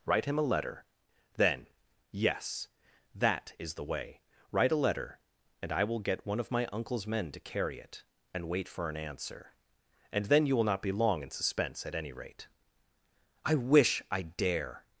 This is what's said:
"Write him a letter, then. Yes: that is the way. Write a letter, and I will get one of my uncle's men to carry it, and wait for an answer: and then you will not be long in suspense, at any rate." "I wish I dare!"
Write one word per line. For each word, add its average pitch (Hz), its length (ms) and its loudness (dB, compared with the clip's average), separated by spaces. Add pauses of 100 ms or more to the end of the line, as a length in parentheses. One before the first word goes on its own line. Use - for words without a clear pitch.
"Write 95 200 4
him 143 140 -2
a - 40 0
letter, 80 420 -2 (500)
then. 76 320 2 (440)
Yes: - 560 -2 (460)
that 104 460 0
is 82 160 -8
the 78 80 -6
way. 73 380 -6 (300)
Write 104 200 4
a 160 40 4
letter, 92 440 0 (420)
and 82 100 -6
I 80 120 0
will 113 160 -2
get 98 260 -2
one 104 140 -2
of 120 120 -4
my 120 160 0
uncle's 113 380 -4
men 107 260 -2
to - 80 -12
carry 80 400 -4
it, - 240 -16 (300)
and 85 160 -4
wait 92 180 -2
for 85 220 -4
an 78 80 -4
answer: - 560 -8 (580)
and 104 140 0
then 147 200 6
you 135 100 4
will 117 80 4
not 104 180 2
be 98 100 0
long 98 320 2
in - 80 -10
suspense, - 540 -4
at 78 100 -6
any 78 160 -4
rate." - 360 -14 (960)
"I 156 100 2
wish 131 460 6 (100)
I 95 120 -2
dare!" 82 600 -2 (160)